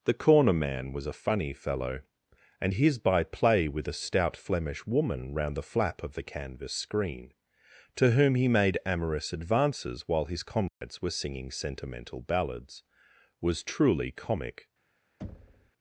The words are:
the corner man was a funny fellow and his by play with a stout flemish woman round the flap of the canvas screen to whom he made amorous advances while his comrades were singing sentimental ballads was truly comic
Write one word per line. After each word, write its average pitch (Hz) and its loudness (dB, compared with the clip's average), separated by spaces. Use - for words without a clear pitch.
the 120 2
corner 147 6
man 67 0
was 69 -6
a 78 -8
funny 92 0
fellow 65 -4
and 95 0
his 123 2
by 90 2
play 107 2
with 73 -4
a 80 -8
stout 87 0
flemish 82 -4
woman 92 -2
round 73 -2
the 78 -8
flap 98 -2
of 71 -8
the 80 -6
canvas 67 -10
screen 73 -4
to 127 6
whom 135 4
he 127 4
made 101 4
amorous 82 -2
advances 90 -2
while 78 0
his 82 -6
comrades - -4
were 87 -2
singing 67 -6
sentimental 65 -8
ballads 65 -4
was 85 0
truly 76 2
comic - -8